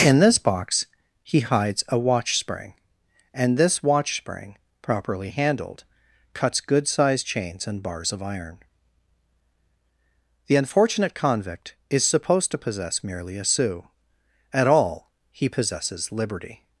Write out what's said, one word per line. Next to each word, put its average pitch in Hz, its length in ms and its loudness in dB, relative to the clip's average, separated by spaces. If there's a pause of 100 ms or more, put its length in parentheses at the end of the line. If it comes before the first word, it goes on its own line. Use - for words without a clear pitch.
In 135 140 6
this 214 220 6
box - 480 -2 (340)
he - 200 0
hides 104 480 -2
a 120 100 0
watch 120 400 0
spring, 95 340 -10 (640)
and 123 200 2
this 165 280 2
watch 143 340 2
spring, 95 400 -12 (240)
properly 98 480 -2
handled, 139 540 -4 (500)
cuts - 260 -2
good 143 280 0
sized 135 400 2
chains 95 400 -6
and 101 160 -6
bars 85 280 -4
of 98 120 -8
iron. 90 380 -8 (1900)
The 139 80 4
unfortunate 196 580 2
convict 104 600 -2 (160)
is 139 120 2
supposed 175 460 2
to - 80 -4
possess 98 460 -4
merely 90 340 -8
a 98 80 -8
sou; 104 440 0 (600)
at 131 160 4
all, 120 440 4 (180)
he - 180 -2
possesses 95 640 -4
liberty. 104 540 -6 (160)